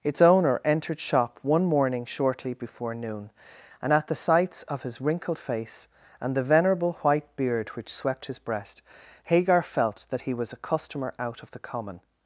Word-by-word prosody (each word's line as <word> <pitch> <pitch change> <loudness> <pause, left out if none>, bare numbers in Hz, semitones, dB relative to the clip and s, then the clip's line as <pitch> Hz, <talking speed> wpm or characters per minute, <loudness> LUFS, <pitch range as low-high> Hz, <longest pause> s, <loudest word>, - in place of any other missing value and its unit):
Its 145 +2 -2
owner 170 -7 +7
entered 155 +1 +1
shop 120 -5 +1
one 155 +5 +3
morning 135 -7 +2
shortly 130 0 -2
before 120 -1 -8
noon, 110 -3 -8 0.5
and 150 - +2
at 150 0 +4
the 160 - -2
sights 170 +4 +3
of 140 -3 -7
his 120 -2 -7
wrinkled 160 +4 -2
face, 115 -6 -7 0.3
and 130 +2 -3
the 135 - +1
venerable 175 +5 +4
white 145 0 +1
beard 120 -5 -1
which 120 - -6
swept 130 -1 -3
his 135 -2 -8
breast, 105 -3 -6 0.4
Hagar 175 +1 +5
felt 110 -8 -2
that 130 -1 -4
he 130 - -3
was 120 -2 -4
a 125 - -11
customer 145 -1 -4
out 120 -1 -6
of - - -19
the - - -14
common. 100 -7 -9
135 Hz, 180 wpm, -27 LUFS, 120-155 Hz, 0.5 s, owner